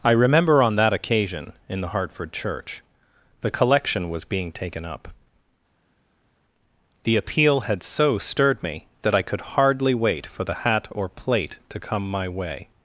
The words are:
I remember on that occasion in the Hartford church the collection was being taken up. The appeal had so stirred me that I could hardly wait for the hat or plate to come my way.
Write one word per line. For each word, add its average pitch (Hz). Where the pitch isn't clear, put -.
I 117
remember 139
on 110
that 107
occasion 95
in 95
the 90
Hartford 90
church -
the 110
collection 120
was 82
being 92
taken 82
up. 80
The 113
appeal 147
had 101
so 147
stirred 139
me 78
that 104
I 95
could -
hardly 135
wait 104
for -
the -
hat 110
or 98
plate 104
to -
come 98
my 95
way. 87